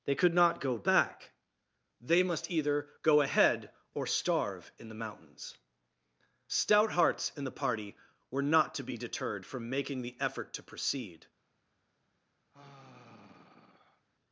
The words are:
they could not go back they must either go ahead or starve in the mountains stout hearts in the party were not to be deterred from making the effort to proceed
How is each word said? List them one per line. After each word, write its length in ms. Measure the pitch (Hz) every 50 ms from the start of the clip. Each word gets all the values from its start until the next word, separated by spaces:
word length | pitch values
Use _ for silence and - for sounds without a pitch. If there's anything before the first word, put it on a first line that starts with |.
| _
they 100 | - 139
could 180 | - 185 175 165
not 280 | 180 175 170 170 -
go 160 | - 135 123
back 540 | 107 - 185 190 175 123 110 - - - - _ _ _ _ _ _ _ _ _ _ _ _ _ _
they 240 | 120 127 165 180 185
must 260 | 185 170 151 - -
either 400 | 180 160 139 147 143 147 147 - - _ -
go 180 | 156 151 151
ahead 480 | 139 - - 214 190 151 120 113 113 - _ _ _ _ _
or 140 | 147 135
starve 640 | - - - - 175 170 156 123 104 95 90 80 - _ -
in 100 | 120 110
the 60 | 110
mountains 640 | 110 113 107 104 - 82 73 - - - - - _ _ _ _ _ _ _ _ _ _ _ _ _ _ _ _ _ _
stout 460 | _ - - - - 208 208 220 208 147
hearts 380 | 175 170 143 123 - - - -
in 60 | 147 143
the 80 | 131
party 440 | 127 - 139 131 117 113 104 101 - _ - _ _ _ _ _
were 100 | 127 139
not 320 | 139 143 160 160 143 123 -
to 80 | - 127
be 140 | 117 127
deterred 480 | - 120 113 - - 135 120 107 98 92
from 240 | - - 123 117
making 340 | 117 131 139 135 - 139 131
the 140 | 120 123 120
effort 360 | - 139 135 - 127 113 - -
to 100 | - -
proceed 640 | - 95 87 - - - 139 117 92 85 - - _ _ _ _ _ _ _ _ _ _ _ _ _ _ _ _ _ _ _ _ _ _ _ _ _ _ 143 143 143 139 135 131 131 127 123 123 117 117 110 101 98 - - - - - 117 - - _ _ _ _ _ _ _ _ _ _ _ _